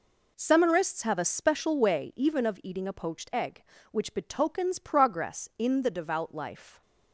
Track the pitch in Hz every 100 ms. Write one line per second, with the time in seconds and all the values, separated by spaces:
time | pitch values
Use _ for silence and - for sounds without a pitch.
0 | _ _ _ - - 320 339 330 392 -
1 | 226 180 180 - - 311 320 302 214 156
2 | 131 - 285 302 226 196 190 185 190 -
3 | 175 156 - 240 160 - _ - _ 220
4 | - - - - 302 - 370 359 - 302
5 | 262 165 117 - - - 240 269 247 175
6 | 156 160 165 156 131 90 - - _ _
7 | _